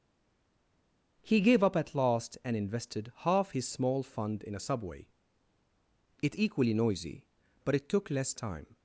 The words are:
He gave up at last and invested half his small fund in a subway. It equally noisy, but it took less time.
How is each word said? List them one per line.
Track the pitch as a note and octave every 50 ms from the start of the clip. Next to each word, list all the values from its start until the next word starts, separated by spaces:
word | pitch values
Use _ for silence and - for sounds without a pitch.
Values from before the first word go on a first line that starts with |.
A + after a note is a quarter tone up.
| _ _ _ _ _ _ _ _ _ _ _ _ _ _ _ _ _ _ _ _ _ _ _ _
He | _ - A3 A3
gave | F3+ A#3 B3 G3
up | G3 F#3+ F#3
at | E3 D3 - -
last | C#3+ C3 B2 A#2 A#2 A#2 - - - -
and | B2+ A#2
invested | G#2+ G#2 G2 G#2+ A#2+ - _ - G#2+ G#2+ A#2+ _
half | - - E3 F#3 G3 F#3+ -
his | - C3+ A#2+
small | - - - B2+ B2+ C3 C3+
fund | C3 - - - G#2+ G#2 G#2+ G2
in | - - G2+
a | F#2+
subway. | - - C#3 A#2+ G#2 F2 D2 C#2 - _ _ _ _ _ _ _ _ _ _ _ _ _ _ _ _ _ _ _ _ _ _ _
It | - D3 - F#3+
equally | G#3+ G#3 - D#3 B2+ A#2 G#2+
noisy, | G#2+ A#2 A2+ G2+ E2+ F2 D2+ - - _ _ _ _ _ _ _ _ _
but | C#3 C#3
it | C#3 - _
took | - G3+ G3+ -
less | D3 C3+ C3+ -
time. | - - - G#2+ F2 D2 - _ - _